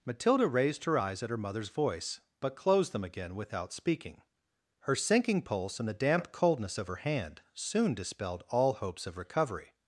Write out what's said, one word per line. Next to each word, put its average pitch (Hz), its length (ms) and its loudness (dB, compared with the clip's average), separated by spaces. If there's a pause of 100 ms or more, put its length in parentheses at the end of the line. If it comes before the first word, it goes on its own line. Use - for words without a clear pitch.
Matilda 226 420 4
raised 135 380 2
her 160 120 4
eyes 98 260 0
at 117 80 -6
her 117 80 -2
mother's 101 320 -4
voice, 107 520 -2 (180)
but 135 160 -4
closed 190 380 4
them 101 100 -2
again 90 320 -8
without 95 380 -6
speaking. - 480 -4 (640)
Her 135 120 2
sinking 214 460 2
pulse 95 380 -4
and 113 100 -2
the 107 40 -4
damp 147 380 0
coldness 135 460 2
of 104 100 -6
her 92 100 -6
hand 113 440 -4 (120)
soon 214 400 0
dispelled 92 560 -6
all 127 240 4
hopes - 320 -6
of 87 120 -8
recovery. 104 560 -4 (160)